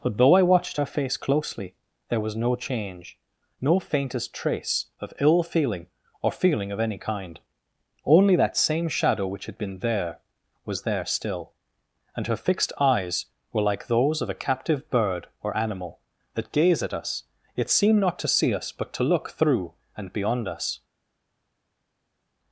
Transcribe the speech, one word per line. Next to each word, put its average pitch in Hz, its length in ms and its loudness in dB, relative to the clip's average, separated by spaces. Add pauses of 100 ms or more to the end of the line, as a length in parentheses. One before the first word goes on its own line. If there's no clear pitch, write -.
But 107 160 -2
though 131 180 8
I 190 80 4
watched 180 340 2
her 147 100 0
face 139 320 -4
closely - 580 -4 (340)
there 117 120 0
was 107 160 -4
no 120 180 0
change, 101 640 -8 (420)
no 156 180 2
faintest 139 540 -2
trace - 540 -4 (140)
of 104 200 -8
ill 160 220 6
feeling 120 440 -2 (360)
or 110 80 2
feeling 110 400 2
of 101 100 -2
any 110 160 0
kind; 95 440 -6 (640)
only 190 320 6
that 120 200 2
same 165 300 0
shadow 113 400 0
which 98 200 -6
had - 120 -10
been 98 200 -6
there 101 420 -2 (440)
was 101 180 -4
there 98 220 -2
still, 90 460 -4 (640)
and 113 140 -4
her 113 80 0
fixed - 420 -2
eyes 107 460 0 (280)
were 107 100 2
like 101 260 0
those 139 320 2
of 107 80 -2
a 95 120 -6
captive 135 480 -2
bird 98 380 0 (160)
or 104 140 -4
animal, 95 420 -4 (360)
that - 180 -6
gaze 165 280 4
at 101 120 -4
us, - 320 -6 (320)
yet 120 120 0
seem 214 300 4
not 190 220 0
to - 80 -2
see 123 260 2
us - 160 -6
but - 220 -8
to - 100 -4
look 151 280 0
through 120 420 0 (240)
and 98 160 -10
beyond 107 340 -2
us. - 320 -8 (1700)